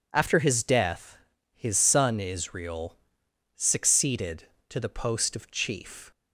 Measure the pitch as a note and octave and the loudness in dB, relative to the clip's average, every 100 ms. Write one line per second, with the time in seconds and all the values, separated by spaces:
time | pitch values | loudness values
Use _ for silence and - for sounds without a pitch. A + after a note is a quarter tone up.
0 | _ D3 D#3+ F3 C#3 A#2+ - B2 F2+ E2+ | _ -2 2 4 4 2 2 2 2 -4
1 | - - _ _ _ _ A#2+ G2 - D3 | -14 -20 _ _ _ _ -2 2 4 4
2 | C3 A2 F#2 F#2 - F#2 E2+ E2 E2+ _ | 4 0 -4 -6 -8 -8 -8 -6 -8 _
3 | _ _ _ _ _ _ - - - - | _ _ _ _ _ _ 0 2 4 4
4 | C#3+ A#2+ F2+ E2 - _ _ C3+ A2+ - | 2 -2 -4 -8 -14 _ _ -6 -6 -4
5 | A#2+ A2+ - - - - - G#2 - - | -4 -2 -4 -4 -10 -6 -6 -6 -10 -18
6 | - _ _ | -20 _ _